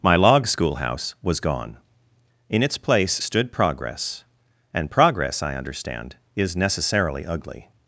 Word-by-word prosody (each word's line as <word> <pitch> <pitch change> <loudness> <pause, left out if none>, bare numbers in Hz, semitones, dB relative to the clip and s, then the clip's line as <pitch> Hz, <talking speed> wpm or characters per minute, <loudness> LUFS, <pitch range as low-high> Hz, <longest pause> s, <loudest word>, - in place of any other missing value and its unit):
My 90 -3 +7
log 115 +8 +7
schoolhouse 70 - -1
was - - -1
gone. - - -4 0.7
In 110 +3 +2
its 145 - 0
place 95 -4 +2
stood 115 +3 0
Progress; 70 - -2 0.5
and 80 -3 -3
Progress, - - +4
I 75 -2 -4
understand, 65 -2 -9 0.2
is 95 -4 -2
necessarily 95 -5 +1
ugly. 85 -4 -9
85 Hz, 130 wpm, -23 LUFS, 70-105 Hz, 0.7 s, My